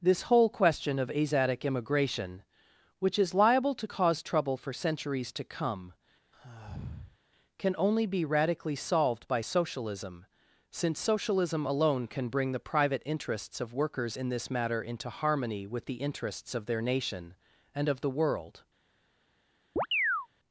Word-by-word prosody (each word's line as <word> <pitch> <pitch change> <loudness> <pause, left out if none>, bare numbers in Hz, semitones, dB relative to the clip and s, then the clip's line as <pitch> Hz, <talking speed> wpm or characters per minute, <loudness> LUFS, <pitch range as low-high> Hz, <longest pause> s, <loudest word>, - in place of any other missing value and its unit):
This 185 0 +4
whole 235 -2 +7
question 170 - +3
of 130 -2 -1
Asiatic 140 -4 +1
immigration, 130 -8 -1 0.6
which 190 +1 +1
is 185 -3 +2
liable 255 +7 +6
to 215 - -6
cause 170 -6 +1
trouble 140 -5 0
for 135 0 -8
centuries 140 -5 -3
to - - -5
come, 95 -8 -6 1.7
can 190 -1 +1
only 215 +5 +3
be 185 -4 -1
radically 155 0 +1
solved 140 - +1
by 125 -3 0
Socialism, 105 - -3 0.5
since 165 -3 -2
Socialism 190 - +1
alone 140 -3 +2
can 125 +1 -4
bring 135 +1 0
the 125 - -3
private 145 -3 +1
interests 145 -8 -4
of 120 -2 -6
workers 125 -5 -2
in 130 -1 -4
this 120 +1 -4
matter 115 -2 -1
into 120 +1 -7
harmony 120 -7 -1
with 120 +3 -7
the 130 0 -6
interests 145 -1 -5
of 115 -4 -5
their 115 -2 -1
nation 105 -9 -2 0.4
and 145 +1 -1
of 140 -2 0
the 140 - 0
world. 155 +3 -2
140 Hz, 140 wpm, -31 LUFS, 120-165 Hz, 1.7 s, whole